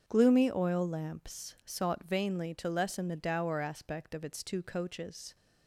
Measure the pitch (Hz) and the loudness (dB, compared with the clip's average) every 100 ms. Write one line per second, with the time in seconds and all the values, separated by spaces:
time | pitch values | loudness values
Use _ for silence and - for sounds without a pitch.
0 | _ 220 247 254 262 - 180 180 175 160 | _ 8 8 8 6 2 2 2 0 -2
1 | 156 160 - - - - - - 180 170 | -6 -8 -12 -14 -14 -16 -14 -2 0 -2
2 | 165 190 202 185 165 165 170 170 190 - | -2 -2 0 -2 -4 -4 -2 0 0 -2
3 | 180 165 165 165 170 156 147 156 - 156 | -4 -2 -2 0 0 0 -2 -6 -8 -8
4 | - 160 156 - - 190 175 180 175 - | -8 -8 -8 -10 -6 -6 -4 -6 -6 -8
5 | 170 - - - _ _ | -10 -12 -16 -18 _ _